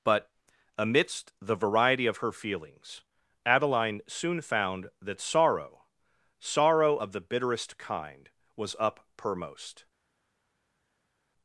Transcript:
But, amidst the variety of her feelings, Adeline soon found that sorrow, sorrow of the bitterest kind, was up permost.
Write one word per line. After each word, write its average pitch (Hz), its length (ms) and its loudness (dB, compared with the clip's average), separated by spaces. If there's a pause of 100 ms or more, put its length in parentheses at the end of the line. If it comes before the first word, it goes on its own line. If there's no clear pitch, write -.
But, 107 260 2 (480)
amidst 117 600 0
the 107 160 -2
variety 117 520 2
of 107 100 -2
her 117 140 -2
feelings, 80 680 -10 (440)
Adeline 120 640 2
soon 170 340 -4
found 95 480 -2 (120)
that 98 200 -8
sorrow, 127 640 0 (560)
sorrow 151 580 2
of 104 160 -6
the 98 100 -8
bitterest 123 560 -4
kind, 76 520 -10 (260)
was 104 240 -8
up 107 280 -2 (100)
permost. 87 680 -8 (1600)